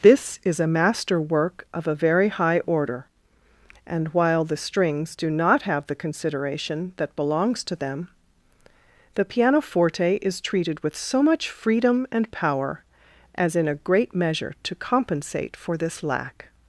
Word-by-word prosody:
This 240 +7 +7
is 175 -4 0
a 165 - +3
master 170 +2 +2
work 155 +2 -1
of 170 -1 -6
a 155 - +2
very 165 +6 +4
high 170 -4 +2
order, 145 -6 -1 0.8
and 165 -2 -3
while 165 -1 +3
the 155 -1 -3
strings 160 -2 -1
do 165 - -2
not 165 - +4
have 145 -8 -1
the 145 - -5
consideration 155 +2 -4
that 150 -3 -4
belongs 160 +11 0
to 180 - -4
them, 140 +2 -6 1.1
the 200 -3 +1
pianoforte 195 - +3
is 190 -2 -2
treated 170 -6 -2
with 150 0 -3
so 265 - 0
much 315 +2 +3
freedom 245 +3 +2
and 225 -1 -1
power 140 -5 -2 0.5
as 175 -2 0
in 165 -2 +2
a 145 - -1
great 185 +10 +1
measure 165 -3 -1
to 185 - -4
compensate 190 - -2
for 170 - -5
this 165 0 -4
lack. - - -5
170 Hz, 155 wpm, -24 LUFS, 155-195 Hz, 1.1 s, This